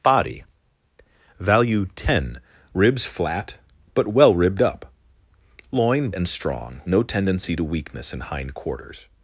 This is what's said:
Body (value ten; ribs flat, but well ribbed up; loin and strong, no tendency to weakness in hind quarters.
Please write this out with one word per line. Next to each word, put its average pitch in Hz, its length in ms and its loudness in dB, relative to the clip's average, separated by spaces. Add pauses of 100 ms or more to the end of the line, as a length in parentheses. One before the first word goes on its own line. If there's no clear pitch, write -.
Body 98 420 0 (920)
(value 107 460 2
ten; 71 560 -4 (320)
ribs 120 300 4
flat, 85 540 -6 (380)
but 127 100 2
well 110 300 6
ribbed 95 260 2
up; - 300 -2 (800)
loin 131 380 2
and 92 180 -2
strong, 64 600 -4
no 95 160 4
tendency 95 520 -2
to 82 80 -2
weakness 80 480 -4
in 65 80 -8
hind 67 340 -8
quarters. - 560 -12 (140)